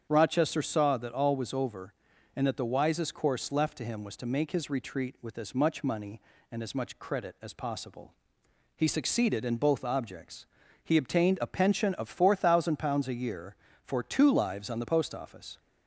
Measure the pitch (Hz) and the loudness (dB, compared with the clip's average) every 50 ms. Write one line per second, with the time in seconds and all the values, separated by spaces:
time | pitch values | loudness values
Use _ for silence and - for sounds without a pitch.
0 | _ _ 151 151 160 151 - 175 160 - - 160 139 - - 160 151 143 135 117 | _ _ 4 4 4 6 4 0 0 2 0 -4 -4 0 0 2 2 2 0 -2
1 | 120 120 - 131 143 143 143 131 127 - 131 135 135 123 104 95 92 95 _ _ | -4 -6 -2 0 2 2 2 0 -4 -4 -2 -2 -2 -2 -4 -10 -14 -14 _ _
2 | _ _ _ _ _ _ _ 135 135 139 127 - 127 117 123 135 147 160 156 165 | _ _ _ _ _ _ _ 0 0 0 0 0 -2 0 0 0 2 0 0 -2
3 | 165 - - - - 147 131 117 - - 143 143 151 147 - - 120 117 113 104 | -4 -6 -6 -2 0 0 0 -2 -6 -4 0 0 0 -2 -2 -8 -8 -6 -6 -6
4 | 104 101 - - 123 120 131 143 156 - - 175 147 - 139 - - - - 135 | -8 -10 -10 -8 -6 -2 -2 -2 -2 -2 -2 -4 -4 -2 -4 -6 -6 -4 -4 -4
5 | 131 123 - _ - 113 - - 107 - - 127 143 160 156 - - 131 113 107 | -4 -4 -8 _ -12 -10 -8 -8 -10 -4 0 2 2 2 0 -2 -4 -4 -4 -4
6 | 104 101 107 - _ _ _ _ _ _ 120 117 113 110 - 135 120 - - _ | -6 -10 -12 -14 _ _ _ _ _ _ -8 -8 -8 -6 -6 -6 -6 -6 -10 _
7 | - - 151 127 101 92 - _ - 110 - - - 120 110 - - 104 - 90 | -6 -6 -6 -4 -4 -8 -14 _ -14 -14 -12 -8 -8 -6 -6 -8 -10 -14 -14 -16
8 | - - _ _ _ _ _ _ _ _ _ _ _ _ _ _ 160 156 - 156 | -18 -18 _ _ _ _ _ _ _ _ _ _ _ _ _ _ -2 0 0 -2
9 | - - - - 240 214 135 110 117 120 117 113 147 147 143 - - 123 127 135 | -4 -2 0 2 2 2 2 0 0 -2 0 2 4 2 2 2 -2 -2 -2 -2
10 | 120 101 92 82 82 _ - - - _ _ _ _ _ _ _ _ - 160 156 | -2 -4 -12 -14 -14 _ -18 -20 -20 _ _ _ _ _ _ _ _ 4 4 4
11 | 131 - - 170 170 185 190 - 120 - - - 185 196 196 - - 202 180 - | 4 4 2 4 4 4 4 2 -2 -6 0 2 4 4 4 4 2 0 0 -2
12 | 117 - - - 175 196 208 - - 175 170 170 160 175 156 - 160 147 139 143 | -6 -8 0 4 4 4 6 4 4 4 4 4 4 0 -2 0 0 0 0 0
13 | 131 131 127 120 123 120 98 85 85 98 - _ _ _ _ _ _ - 139 123 | 0 -2 -4 -4 -4 -4 -4 -6 -10 -12 -16 _ _ _ _ _ _ -4 -4 -4
14 | 120 _ - - 285 294 208 139 107 95 95 101 98 - 120 117 117 - 165 165 | -4 _ 4 4 6 6 6 4 2 2 -2 -6 -6 -6 -4 -4 -2 2 2 0
15 | 156 - - 92 80 - - 101 - - - _ _ _ _ _ _ | 2 0 -6 -10 -10 -14 -16 -20 -18 -18 -18 _ _ _ _ _ _